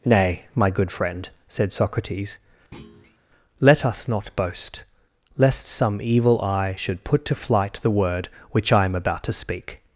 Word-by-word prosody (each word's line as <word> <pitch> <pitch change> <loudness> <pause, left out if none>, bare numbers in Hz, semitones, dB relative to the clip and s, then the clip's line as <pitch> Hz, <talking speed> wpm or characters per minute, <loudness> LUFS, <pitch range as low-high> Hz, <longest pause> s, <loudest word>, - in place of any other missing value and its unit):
Nay, 95 -8 +3
my 95 - +3
good 95 -1 -1
friend, 90 +1 -5 0.2
said - - -2
Socrates, 100 +1 -3 1.2
let 145 +1 +7
us 120 - -3
not 105 -3 -4
boast, - - -4 0.5
lest 135 0 +4
some 100 -2 +3
evil 120 -1 +3
eye 95 -1 -2
should 95 -2 -4
put 145 0 0
to 150 - -1
flight 100 -5 -1
the 115 - +1
word 90 -3 -1 0.2
which - - +1
I 100 -2 +6
am 95 -1 -3
about 90 - -3
to - - -1
speak. - - -3
100 Hz, 155 wpm, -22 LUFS, 95-120 Hz, 1.2 s, let